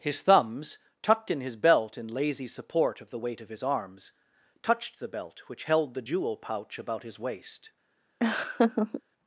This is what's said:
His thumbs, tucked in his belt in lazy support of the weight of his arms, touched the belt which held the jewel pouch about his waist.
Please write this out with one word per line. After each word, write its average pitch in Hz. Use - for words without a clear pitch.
His 143
thumbs, 143
tucked 220
in 151
his 127
belt 113
in 117
lazy 131
support 135
of 107
the 123
weight 120
of 104
his 110
arms, 101
touched -
the 117
belt 98
which -
held 151
the 120
jewel 135
pouch 107
about 113
his 113
waist. 107